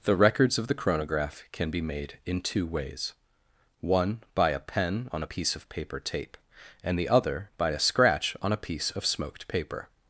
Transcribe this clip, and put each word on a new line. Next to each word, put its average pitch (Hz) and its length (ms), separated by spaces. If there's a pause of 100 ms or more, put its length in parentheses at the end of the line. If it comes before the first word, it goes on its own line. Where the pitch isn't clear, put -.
The 101 120
records 110 420
of 113 100
the - 60
chronograph 76 760
can 82 180
be 85 120
made 73 440
in 90 160
two 95 240
ways: 71 480 (680)
one 92 400 (120)
by 87 160
a 71 100
pen 101 520
on 78 140
a 78 80
piece - 260
of - 140
paper 76 300
tape, - 360 (480)
and 90 160
the 87 80
other 101 480
by 82 140
a 73 100
scratch - 640
on 101 100
a 107 60
piece - 340
of - 140
smoked - 420
paper. - 400 (220)